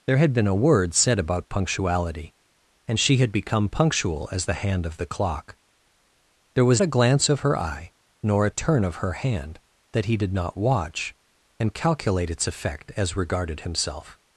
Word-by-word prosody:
There 130 0 +4
had 155 -1 +5
been 120 -4 +2
a 95 - +1
word 100 - +4
said 120 +3 +5
about 90 0 -3
punctuality, 90 -4 -2 0.5
and 110 -2 -1
she 140 - +6
had 125 -3 +3
become 105 0 -1
punctual 155 - 0
as 90 -2 -2
the - - -1
hand 95 -4 -3
of 85 -1 -8
the - - -5
clock. - - -5 1.0
There 125 - +5
was 125 -1 +5
a 200 - +5
glance 135 0 +4
of 145 -2 +2
her 145 +1 +2
eye, 80 +1 -6 0.3
nor 105 -1 +2
a - - 0
turn 155 - +1
of 90 -2 -4
her 95 - -4
hand, 85 - -5 0.3
that 110 -1 -1
he 115 -1 +1
did 100 -2 -2
not 90 -2 -4
watch, 100 - -1 0.4
and 110 -3 -2
calculate 110 - 0
its 80 - -1
effect - - -7
as 95 -3 -2
regarded 90 -4 -3
himself. 85 -1 -4
100 Hz, 185 wpm, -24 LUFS, 90-125 Hz, 1.0 s, she